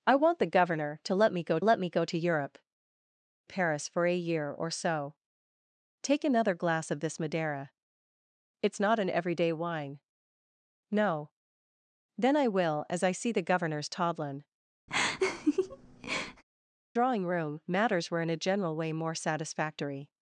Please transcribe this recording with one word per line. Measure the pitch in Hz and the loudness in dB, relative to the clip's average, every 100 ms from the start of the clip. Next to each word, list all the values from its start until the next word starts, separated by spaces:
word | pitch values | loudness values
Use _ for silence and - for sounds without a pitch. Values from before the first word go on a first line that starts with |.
| - | 4
I | |
want | 269 311 349 | 4 4 2
the | 180 | 2
governor | 185 175 156 147 156 | 4 4 2 -4 -6
to | - | -2
let | 190 220 | 2 2
me | 180 | 2
go | 160 160 | -2 0
let | 202 233 | 2 2
me | 180 | 2
go | 175 | 0
to | 170 170 | 0 0
Europe. | 170 160 139 - _ _ _ _ _ _ _ _ - | 0 0 -2 -10 _ _ _ _ _ _ _ _ -12
Paris | 190 170 147 - | -2 -2 -2 -4
for | 180 175 | 0 0
a | 180 | 0
year | 170 165 147 | 0 -2 -2
or | - 165 | -6 -6
so. | - 180 156 143 - _ _ _ _ _ _ _ _ | -4 -2 -2 -4 -12 _ _ _ _ _ _ _ _
Take | - 294 311 | -2 0 2
another | 233 214 | 2 2
glass | 175 175 160 - | 0 0 0 -2
of | 147 | -4
this | 156 - | -4 -4
Madeira; | 160 160 160 143 139 _ _ _ _ _ _ _ _ _ | -4 -2 -4 -6 -10 _ _ _ _ _ _ _ _ _
it's | 208 - | -4 0
not | 202 220 | 2 2
an | 185 | 2
everyday | - 175 170 170 | 0 -2 0 0
wine. | 156 170 165 143 143 _ _ _ _ _ _ _ _ _ | 0 -4 -4 -8 -12 _ _ _ _ _ _ _ _ _
No! | 208 208 156 151 _ _ _ _ _ _ _ _ - | 0 0 -2 -6 _ _ _ _ _ _ _ _ 0
Then | 247 302 | 4 4
I | 262 | 4
will, | 190 170 151 - | 2 2 0 -2
as | 175 | 0
I | 185 | 0
see | 185 240 | 0 -2
the | 214 170 | -2 2
governor's | 180 165 151 147 | 0 0 -4 -6
toddlin'." | - 170 165 147 139 - _ _ _ - - - - 381 - 311 330 381 - - - - - - - _ _ _ _ _ 233 | -2 -2 -2 -6 -8 -14 _ _ _ -6 -2 -2 -2 -4 0 0 0 -4 -8 -20 -16 -8 -6 -6 -14 _ _ _ _ _ 0
Drawing | 254 226 | 2 2
room | 175 180 151 151 | 0 0 -2 -6
matters | - 180 226 185 165 | -2 2 2 2 0
were | 170 | -2
in | 165 | 0
a | 160 | 0
general | 190 202 175 | 0 0 0
way | 156 160 | -2 -2
more | 160 160 | -2 -4
satisfactory. | 160 170 156 156 - 156 - 143 139 147 _ | -2 -2 -2 -4 -4 -4 -4 -6 -6 -12 _